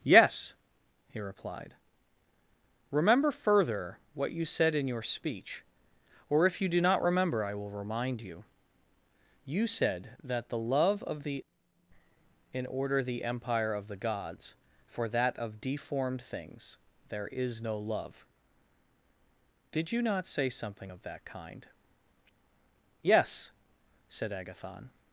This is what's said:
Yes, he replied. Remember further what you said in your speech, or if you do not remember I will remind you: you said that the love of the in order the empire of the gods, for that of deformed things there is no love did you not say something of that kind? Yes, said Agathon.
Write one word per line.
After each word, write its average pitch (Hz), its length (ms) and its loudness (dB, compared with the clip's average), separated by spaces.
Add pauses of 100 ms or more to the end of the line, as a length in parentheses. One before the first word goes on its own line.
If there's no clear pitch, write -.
Yes, 185 500 6 (540)
he - 120 -10
replied. 98 560 -8 (1160)
Remember 226 400 6
further 117 680 2 (140)
what - 180 -2
you 165 140 -2
said 160 300 2
in 139 120 0
your 120 160 -4
speech, - 600 -6 (680)
or 156 160 6
if 185 140 2
you 190 80 2
do 175 140 2
not 180 220 4
remember 175 400 2
I 101 100 -2
will 104 160 -6
remind 110 520 -4
you: 92 220 -12 (1000)
you 185 220 0
said 107 420 0 (140)
that 123 260 -4
the 120 80 -2
love 147 460 2
of 151 200 -6
the 139 220 -6 (1080)
in 127 120 -2
order 135 360 0
the 123 220 -4
empire 117 500 0
of 104 140 -4
the 104 80 -6
gods, 98 600 -6 (340)
for 117 180 -4
that 120 300 0
of 107 240 -6
deformed 131 600 -4
things - 560 -10 (320)
there 104 180 -6
is 123 340 -4
no 110 160 -2
love 104 480 -6 (1500)
did 165 180 -2
you 233 100 0
not 104 260 0
say 135 220 0
something 101 420 -6
of 92 140 -14
that 85 220 -10
kind? 87 420 -12 (1400)
Yes, - 480 4 (580)
said 104 240 -4
Agathon. 95 560 -10 (240)